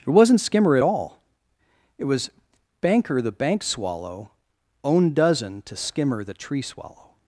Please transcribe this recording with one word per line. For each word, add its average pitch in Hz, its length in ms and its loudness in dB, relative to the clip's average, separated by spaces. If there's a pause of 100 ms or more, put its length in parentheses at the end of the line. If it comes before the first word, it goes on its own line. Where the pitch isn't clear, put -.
It - 40 -2
wasn't 226 320 6
Skimmer 196 340 2
at 131 80 4
all. 143 400 -2 (760)
It - 80 -8
was 135 260 -2 (500)
Banker 170 400 2
the 113 100 -2
Bank 156 320 -2
Swallow, 90 680 -8 (520)
own 160 300 2
dozen 123 500 0
to - 120 -16
Skimmer 127 480 -4
the 98 100 -12
Tree - 280 -8
Swallow. - 480 -16 (180)